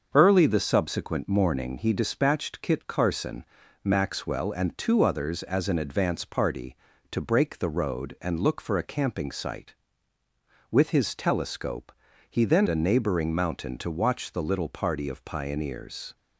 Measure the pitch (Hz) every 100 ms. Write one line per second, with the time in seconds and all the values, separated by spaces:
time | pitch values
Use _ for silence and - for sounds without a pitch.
0 | _ 139 180 196 147 101 - 110 82 107
1 | - 78 - 101 92 67 64 65 113 98
2 | 110 - 139 147 - - - 160 - -
3 | 113 - 65 57 - _ - _ 101 98
4 | 98 - - 65 92 85 92 - - 233
5 | 117 76 73 85 - 95 95 85 76 98
6 | 92 87 - - 98 69 62 - _ _
7 | _ - 73 117 156 - 87 78 73 62
8 | 69 - 87 85 117 - - 95 - -
9 | 135 - 71 - 69 53 - _ _ _
10 | _ _ _ _ _ _ _ 120 156 151
11 | 110 - 180 110 71 - 69 60 - _
12 | _ _ _ - 107 160 101 82 85 123
13 | 107 87 80 82 87 - 65 62 87 80
14 | 117 123 - 90 80 92 80 - 92 73
15 | 71 67 - 78 71 73 73 58 55 -
16 | - - _